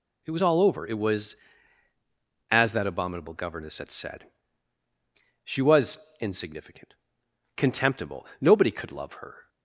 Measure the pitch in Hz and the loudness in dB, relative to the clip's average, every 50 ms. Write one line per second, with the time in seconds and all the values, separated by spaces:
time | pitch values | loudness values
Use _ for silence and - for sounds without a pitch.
0 | _ _ _ _ _ - 160 170 190 175 165 170 196 202 135 78 82 104 113 104 | _ _ _ _ _ -8 -2 2 2 4 6 6 4 4 2 0 -6 -6 -4 0
1 | 107 107 107 104 104 - - _ _ _ _ _ _ _ _ _ _ _ _ _ | 2 2 2 0 -2 -6 -10 _ _ _ _ _ _ _ _ _ _ _ _ _
2 | _ _ _ _ _ _ _ _ _ _ 110 113 117 110 104 113 104 101 85 98 | _ _ _ _ _ _ _ _ _ _ 2 4 4 2 0 -2 -2 -2 -2 -2
3 | 90 90 87 87 78 82 82 - 90 87 82 82 78 78 - - - - - - | -4 -4 -6 -8 -10 -12 -10 -8 -8 -8 -8 -10 -12 -10 -12 -12 -10 -8 -8 -8
4 | - - - - - _ _ _ _ _ _ _ _ _ _ _ _ _ _ _ | -8 -8 -12 -14 -20 _ _ _ _ _ _ _ _ _ _ _ _ _ _ _
5 | _ _ _ _ _ _ _ _ _ - - 139 131 143 156 151 120 - - - | _ _ _ _ _ _ _ _ _ -8 -4 0 4 6 6 6 4 0 -6 -8
6 | - _ _ _ 117 101 92 - - 80 76 78 - - - - - _ _ _ | -12 _ _ _ -8 -6 -6 -6 -8 -8 -12 -16 -16 -16 -20 -20 -20 _ _ _
7 | _ _ _ _ _ _ _ _ _ _ _ - - 131 - - - 139 135 - | _ _ _ _ _ _ _ _ _ _ _ 0 0 0 0 2 0 0 0 -2
8 | 85 71 69 65 - - - _ 131 156 214 208 180 113 - - - - 71 71 | -8 -10 -10 -12 -14 -18 -12 _ 6 6 6 6 6 0 0 -4 -12 -10 -10 -10
9 | 71 - - - - - - - - _ _ _ | -10 -12 -12 -16 -18 -18 -18 -20 -20 _ _ _